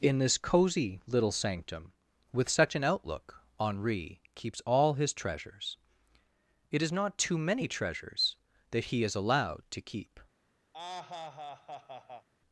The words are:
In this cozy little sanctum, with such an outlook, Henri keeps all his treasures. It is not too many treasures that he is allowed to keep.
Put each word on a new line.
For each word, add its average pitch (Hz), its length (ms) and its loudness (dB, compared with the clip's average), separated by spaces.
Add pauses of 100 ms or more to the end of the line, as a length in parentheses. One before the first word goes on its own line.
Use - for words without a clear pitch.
In 139 160 4
this 131 220 4
cozy 175 640 4
little 117 260 4
sanctum, 87 600 -4 (400)
with 123 160 2
such - 240 4
an 147 100 0
outlook, - 600 -2 (160)
Henri 101 600 -2 (140)
keeps - 260 -8
all 139 340 4
his 139 180 2
treasures. - 640 -6 (960)
It 151 100 0
is 156 100 -2
not 196 260 -2
too 170 200 0
many 185 300 0
treasures - 680 -2 (320)
that 113 160 -2
he 117 180 0
is 104 100 0
allowed 107 580 0
to - 100 -8
keep. - 400 -12 (2250)